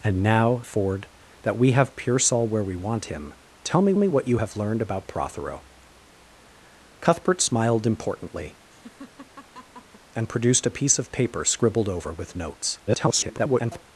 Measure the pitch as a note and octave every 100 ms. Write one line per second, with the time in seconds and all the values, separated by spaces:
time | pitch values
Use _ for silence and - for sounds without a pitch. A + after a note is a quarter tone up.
0 | G#2+ F#2 G#2 A2+ A#2 B2 A#2+ A2 G2 G2
1 | - - - - - G#2 C3 B2+ C3 -
2 | - B2+ - A#2+ A#2 A2 F#2+ F2+ G2+ A2+
3 | - D#2 D2 - - - - F3 G3 G3
4 | G3+ C#3 B2 A#2+ A2 G#2 G#2 A2+ G#2 G2
5 | - - C#2 - C#2+ C#2 - - - -
6 | - - - - - - - - - -
7 | - E3+ - F#3 - A#2+ A2+ A2+ A2+ A2
8 | - - A2+ - D2+ - - - - -
9 | C#4 - - - - B3 - A#3+ - -
10 | - A#2 A2+ A#2+ A#2+ B2 A#2+ - C#3 -
11 | B2+ - A#2+ - D2 - A#2 A2+ G#2 F2+
12 | E2 D#2+ F#2 F#2 D#2 - - - - A2
13 | A#2+ - - - B2+ B2+ A#2 - -